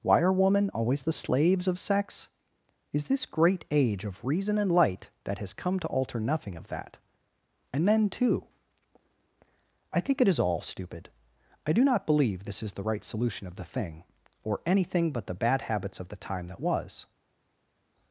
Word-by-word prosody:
Why - - +6
are 185 +2 +4
women 195 +1 +4
always 125 +5 0
the 160 - 0
slaves 180 +7 +2
of 180 -1 +2
sex? 200 +1 0 0.6
Is 145 0 -1
this 270 -1 0
great 170 +1 +3
age 125 -10 +2
of 100 0 -8
Reason 195 +10 +1
and 205 -3 +2
Light 170 - +3
that 100 - -3
has 100 -3 -6
come 185 +1 -1
to 165 - -3
alter 130 -5 -2
nothing 110 - -2
of 80 - -13
that? - - -8 0.7
And 150 +6 +1
men 215 0 +5
too! 245 +5 +1 1.5
I - - +3
think 275 -1 0
it 250 - +6
is 190 - +4
all, 85 -2 +1
stupid. 90 -1 -9 0.6
I 155 - +3
do 240 - +5
not 255 -7 +3
believe 125 - +2
this 100 +2 -5
is 105 -2 -1
the 100 - -7
right 110 +1 -2
solution 115 -3 -2
of 90 0 -11
the 90 - -8
thing, 85 -5 -6 0.4
or 105 -1 -3
anything 175 -2 +2
but 120 -7 -5
the - - -4
bad 115 +8 +1
habits 100 -3 -3
of 90 - -8
the 105 - -10
time 95 -3 -6
that 95 - -12
was. - - -1
140 Hz, 185 wpm, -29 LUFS, -, 1.5 s, Why